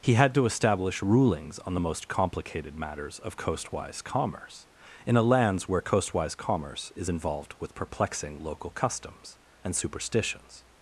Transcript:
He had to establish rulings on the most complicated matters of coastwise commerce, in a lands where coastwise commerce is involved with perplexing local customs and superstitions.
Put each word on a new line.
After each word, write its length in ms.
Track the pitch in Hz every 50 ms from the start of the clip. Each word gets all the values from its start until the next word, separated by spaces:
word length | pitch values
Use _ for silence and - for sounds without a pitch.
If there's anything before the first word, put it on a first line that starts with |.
| -
He 120 | - 120
had 180 | 110 139 135 127
to 140 | 143 127
establish 560 | 110 - - - 110 104 92 95 92 - - 98
rulings 560 | 98 110 131 135 120 87 73 78 78 71 -
on 160 | - 92 90
the 40 | 87
most 300 | 87 82 80 - - -
complicated 680 | - - 95 87 - 87 - - - 85 76 78 73
matters 440 | 80 80 76 76 73 73 73 - -
of 180 | - 110 -
coastwise 640 | - - - 82 76 - - - - - - - -
commerce, 680 | - - - 127 143 104 73 - - - - - - _ _ - - - - - -
in 120 | 123 120 117
a 40 |
lands 460 | 113 120 127 127 120 104 95 90 - -
where 140 | 92 87
coastwise 520 | - - - 101 - - - 87 80 78 -
commerce 560 | - - - 104 85 73 71 65 - - - -
is 140 | - 87 90
involved 460 | 87 82 - 85 76 73 73 - - -
with 160 | 82 - -
perplexing 640 | - 95 - - - 104 - - - - 73 76 71
local 320 | 78 78 76 - - -
customs 680 | - - - 123 - - - - - - - - - _ _ _ _ _ -
and 120 | 92 -
superstitions. 920 | - - 85 - - - - - 113 101 - - - - - - - _ _ _ _